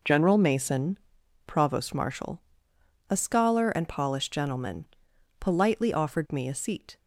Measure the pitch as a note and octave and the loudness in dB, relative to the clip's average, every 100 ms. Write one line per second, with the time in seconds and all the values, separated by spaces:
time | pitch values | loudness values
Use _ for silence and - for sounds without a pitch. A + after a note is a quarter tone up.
0 | - D3 E3+ G#3 E3+ C3+ - C3+ D3 G3 | 4 4 6 6 4 2 0 -2 -2 -6
1 | _ _ _ _ - - D3 B2+ - C#3 | _ _ _ _ -4 0 2 0 -4 -4
2 | C3+ - - F3 _ _ _ _ _ _ | -4 -6 -10 -12 _ _ _ _ _ _
3 | _ G3 - A#3 A#3 A#3 A3+ - E3+ - | _ -4 0 2 2 2 0 0 -4 -2
4 | C#3 C3+ - - C#3+ B2+ B2 E2 - _ | -2 -2 -4 -4 -2 -4 -6 -8 -12 _
5 | _ _ _ _ - E3+ G#3 - A#3 D#3 | _ _ _ _ 0 2 2 2 0 0
6 | D3+ E3 D3+ C#3+ B2+ C3 - G3 - - | -2 -4 -4 -4 -4 -6 -6 -8 -10 -20